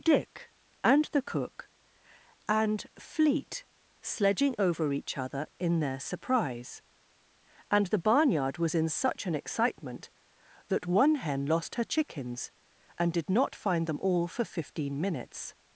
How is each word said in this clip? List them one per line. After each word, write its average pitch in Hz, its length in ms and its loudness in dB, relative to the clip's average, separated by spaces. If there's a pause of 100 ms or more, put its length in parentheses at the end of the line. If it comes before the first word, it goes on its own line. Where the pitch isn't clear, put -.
Dick - 460 2 (340)
and 294 280 6
the 277 100 2
cook - 480 -4 (800)
and 214 380 0 (120)
Fleet - 680 -2 (360)
sledging 202 560 0
over 170 360 0
each - 240 -6
other 139 300 -6 (120)
in 170 200 2
their 135 200 -2
surprise, 151 800 -4 (880)
and 208 180 2
the 196 120 2
barnyard 202 580 4
was 165 160 0
in 160 160 2
such - 360 -2
an 170 100 0
excitement - 760 -4 (600)
that - 180 0
one 247 280 6
hen 143 300 -2
lost 160 300 0
her 240 80 -2
chickens 123 680 -4 (460)
and 170 160 0
did 170 160 -2
not 214 260 2
find 165 320 0
them 147 140 -2
all 180 260 0
for - 180 -4
fifteen 143 540 -6
minutes. - 540 -6 (220)